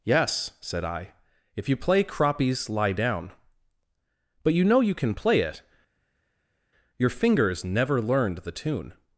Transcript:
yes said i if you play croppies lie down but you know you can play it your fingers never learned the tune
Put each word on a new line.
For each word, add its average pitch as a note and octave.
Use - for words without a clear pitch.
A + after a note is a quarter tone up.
yes C3+
said F2
i E2+
if G#2
you C3+
play F#3+
croppies C#3+
lie G#2+
down F#2+
but D#3+
you E3+
know A3+
you G#3
can A2+
play G3+
it D#2
your B2
fingers B2
never A#2+
learned A2
the E2+
tune A2